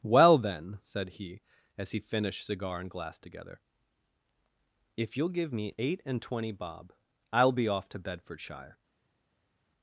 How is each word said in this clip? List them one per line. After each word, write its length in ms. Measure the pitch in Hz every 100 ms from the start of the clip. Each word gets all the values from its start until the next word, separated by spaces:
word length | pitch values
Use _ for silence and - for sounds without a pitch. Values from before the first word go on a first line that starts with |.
'Well, 340 | 107 123 170 151
then,' 420 | 101 85 85 98
said 300 | - 101 92
he, 300 | - 92 95 _ _ _ -
as 140 | 98
he 80 | 110
finished 460 | - 110 101 -
cigar 340 | - 98 95 90
and 100 | 90
glass 300 | 90 80 -
together, 420 | 85 85 87 - _ _ _ _ _ _ _ _ _ _ _ _ _ -
'if 180 | 113
you'll 140 | 123 170
give 240 | 175 165
me 220 | 117 107 -
eight 240 | 131 -
and 160 | - 123
twenty 320 | - 120 113
bob, 400 | 101 87 80 90 - _ _ _
I'll 180 | 117 131
be 160 | 123 110
off 220 | 98 -
to 100 | 92
Bedfordshire.' 760 | 90 87 - 82 - 76 67 - _ _ _ _ _ _ _ _ _ _